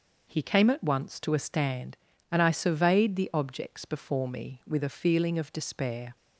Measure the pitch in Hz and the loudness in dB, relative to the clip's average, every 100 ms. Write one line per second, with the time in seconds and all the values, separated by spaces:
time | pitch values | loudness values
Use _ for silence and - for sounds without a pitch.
0 | _ _ _ 160 - 190 220 285 160 135 | _ _ _ -4 2 4 4 4 0 0
1 | - - - 151 - 160 143 127 127 - | -2 -8 -2 -2 0 -2 -2 -4 -10 -14
2 | _ _ _ 170 165 160 180 151 175 190 | _ _ _ 2 4 4 0 4 4 6
3 | 220 185 190 156 139 - - - - 147 | 4 0 -2 -2 -4 -6 -10 -12 -10 -10
4 | - 135 127 123 123 127 - 151 143 - | -4 -4 -2 -6 -10 -14 -4 -4 -2 -2
5 | 175 165 170 165 151 - - - 131 117 | 2 2 2 -2 -4 -8 -10 -6 -6 -6
6 | 123 - _ | -10 -16 _